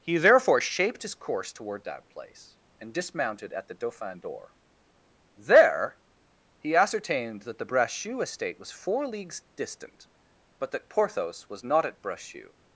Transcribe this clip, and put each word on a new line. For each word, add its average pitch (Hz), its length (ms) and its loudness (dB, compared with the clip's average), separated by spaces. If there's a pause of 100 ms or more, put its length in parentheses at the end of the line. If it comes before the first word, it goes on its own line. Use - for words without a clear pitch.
He 170 160 -2
therefore 170 420 6
shaped - 440 -2
his 196 100 -10
course 98 400 -8
toward 104 300 -10
that 69 260 -12
place - 480 -18 (220)
and 113 140 -16
dismounted 117 600 -6
at 95 140 -10
the 92 80 -12
Dauphin 95 440 -8
d'Or. 60 360 -12 (840)
There 113 640 6 (580)
he 151 180 -2
ascertained 135 680 0
that 113 160 -12
the 113 60 -6
Bracieux 127 560 0
estate - 380 -6
was - 120 -16
four 254 360 -4
leagues 202 360 -10 (120)
distant, - 520 -12 (520)
but 131 120 -6
that - 180 -8
Porthos 101 600 -2
was 101 140 -12
not 151 220 2
at - 160 -10
Bracieux. 71 540 -10 (200)